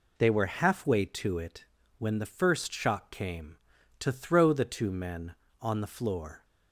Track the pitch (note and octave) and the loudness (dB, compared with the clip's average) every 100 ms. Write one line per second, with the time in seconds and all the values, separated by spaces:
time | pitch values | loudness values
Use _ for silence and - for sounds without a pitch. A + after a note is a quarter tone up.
0 | _ _ A2+ G#2+ F#2+ - F3 G3 - A2 | _ _ 4 4 0 2 0 2 2 2
1 | F#2+ - A2 F2 E2 - - _ _ _ | 2 -4 -4 -4 -6 -12 -20 _ _ _
2 | A2 G#2+ G#2+ - F3+ D#3 - - B2+ G2+ | -2 -2 -4 0 0 2 -4 -4 -2 -2
3 | _ - F#2+ E2+ D#2 - _ _ _ _ | _ -8 -8 -8 -12 -18 _ _ _ _
4 | C#3 B2+ - E3+ D#3+ C#3 A#2+ - G#2 F#2 | -6 -4 2 6 6 6 0 0 -2 -2
5 | F2+ E2+ E2+ - _ _ A2+ G#2+ G#2 - | -6 -8 -10 -14 _ _ -4 -2 -4 -4
6 | A2+ F2+ D#2 - _ _ _ | -4 -4 -8 -16 _ _ _